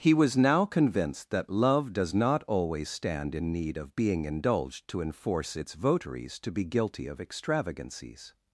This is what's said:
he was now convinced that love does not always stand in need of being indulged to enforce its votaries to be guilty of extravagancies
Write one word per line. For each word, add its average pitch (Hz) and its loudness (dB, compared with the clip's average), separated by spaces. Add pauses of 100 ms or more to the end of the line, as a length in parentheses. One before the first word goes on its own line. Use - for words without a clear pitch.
he 160 8
was 143 4
now 139 6
convinced 98 0
that 95 -2
love 127 2
does 90 0
not 117 2
always 82 0
stand 73 -4
in 82 -2
need 82 -2
of 73 -10
being 95 2
indulged 76 -2
to 98 -4
enforce 80 -2
its 76 -8
votaries 76 -4
to 113 -6
be 95 -2
guilty 95 -2
of 71 -10
extravagancies 78 -6 (200)